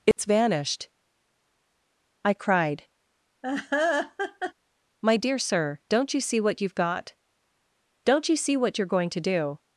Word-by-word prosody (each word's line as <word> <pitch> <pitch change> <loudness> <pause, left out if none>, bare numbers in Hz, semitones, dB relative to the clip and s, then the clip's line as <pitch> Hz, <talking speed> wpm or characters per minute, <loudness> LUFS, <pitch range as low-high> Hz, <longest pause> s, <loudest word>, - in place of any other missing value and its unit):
"It's 215 - +5
vanished!" 210 - +2 1.4
I 205 - +5
cried. 175 -7 +1 2.2
"My 225 +1 +5
dear 260 +5 0
sir, 155 - 0
don't 255 +6 +2
you 280 - +1
see 235 -2 +1
what 210 -1 0
you've 195 -2 -3
got? 175 -1 -2 0.9
Don't 295 +7 +4
you 325 - +5
see 285 -2 +1
what 240 -6 0
you're 205 -3 -1
going 175 -1 +1
to 175 - -4
do?" 160 -5 -1
205 Hz, 130 wpm, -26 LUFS, 175-240 Hz, 2.2 s, It's